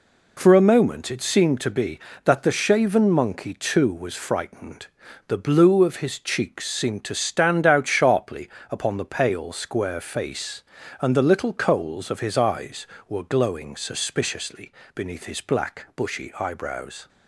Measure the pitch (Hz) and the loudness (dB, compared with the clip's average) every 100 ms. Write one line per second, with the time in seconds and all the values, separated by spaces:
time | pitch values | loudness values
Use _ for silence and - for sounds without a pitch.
0 | _ _ _ - 185 190 196 233 139 73 | _ _ _ 4 8 8 8 6 2 -2
1 | - 127 - 202 165 131 131 107 98 80 | -10 -8 0 2 4 2 -2 -2 -4 -6
2 | - - - 131 160 - - 208 220 214 | -16 -2 2 4 2 -2 2 4 4 4
3 | 214 165 117 90 101 92 - 175 127 85 | 4 4 0 -4 -10 -8 -2 2 2 0
4 | 87 - - 95 85 - 82 - - _ | -10 -12 -4 -4 -4 -14 -18 -16 -20 _
5 | - - - 107 117 151 175 190 180 - | -20 -20 -8 -6 2 6 8 8 2 0
6 | 143 - - - 113 - - - 123 104 | -8 -8 -6 -4 -4 -6 -8 -4 -4 -4
7 | - 101 - - 170 170 165 147 135 - | -8 -6 -2 0 2 4 4 4 2 2
8 | 139 101 - 73 - - - 110 113 98 | 4 4 0 -14 -14 -18 -12 -4 -4 -4
9 | 90 - 127 90 80 - - 117 98 87 | -8 -2 0 0 -6 -12 -6 -4 -2 -6
10 | - 120 76 67 - - _ - - - | -8 -8 -8 -8 -12 -14 _ -20 -20 -4
11 | 131 131 135 190 240 - - 110 80 85 | 0 2 4 2 0 -2 0 0 -2 -10
12 | 95 110 113 131 117 82 64 - - - | -8 -6 -2 0 0 -2 -10 -16 -18 -20
13 | _ 101 87 131 117 82 76 69 - - | _ -10 -4 -2 -2 -4 -12 -14 -10 -8
14 | - - - - - - - _ - - | -6 -4 -6 -8 -12 -14 -20 _ -16 -10
15 | 92 87 - - - 120 - - - - | -10 -10 -12 -14 -4 -2 -2 -10 -18 -8
16 | 104 - 65 - 95 82 78 65 67 - | -8 -8 -12 -8 -8 -6 -10 -10 -12 -18
17 | - _ | -20 _